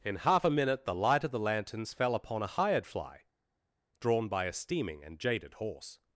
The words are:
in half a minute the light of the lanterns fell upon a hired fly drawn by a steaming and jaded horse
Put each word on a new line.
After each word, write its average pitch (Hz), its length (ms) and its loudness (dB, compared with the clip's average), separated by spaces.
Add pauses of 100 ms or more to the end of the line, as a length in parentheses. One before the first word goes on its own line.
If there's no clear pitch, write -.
in 101 120 -4
half 175 320 4
a 175 40 6
minute 135 360 2
the 90 100 0
light 127 300 4
of 139 60 -4
the 123 80 -2
lanterns 107 540 -2
fell 123 220 2
upon 110 260 -4
a 101 60 -2
hired 180 380 2
fly 69 380 -8 (760)
drawn 113 260 2
by 95 180 0
a 90 80 -2
steaming 85 520 -4
and 80 140 -14
jaded 113 360 -2
horse 101 440 -8 (160)